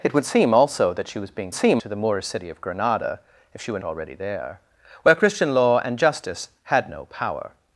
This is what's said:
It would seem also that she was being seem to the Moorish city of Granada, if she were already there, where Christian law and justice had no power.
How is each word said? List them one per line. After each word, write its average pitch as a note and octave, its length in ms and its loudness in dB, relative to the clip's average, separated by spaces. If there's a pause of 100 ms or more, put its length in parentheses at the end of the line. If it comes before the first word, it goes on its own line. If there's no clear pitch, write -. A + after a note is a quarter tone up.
It D3 100 2
would C#3+ 120 2
seem D#3+ 280 4
also A#2 400 4
that F#2+ 140 -6
she - 120 -10
was G2 100 -8
being F#2+ 240 -10
seem F3 280 2
to G#2+ 120 -4
the G#2 60 -6
Moorish G#2 320 -2
city F2+ 220 -8
of D#2+ 120 -14
Granada, F#2+ 600 -4 (340)
if - 60 -14
she - 100 -8
were G2+ 120 -4
already D#2+ 320 -8
there, F#2 460 -8 (420)
where D#3+ 120 8
Christian F3+ 380 2
law B2 260 4
and B2 200 -4
justice - 500 -2 (160)
had C3 240 2
no C#2+ 160 -12
power. - 460 -8 (240)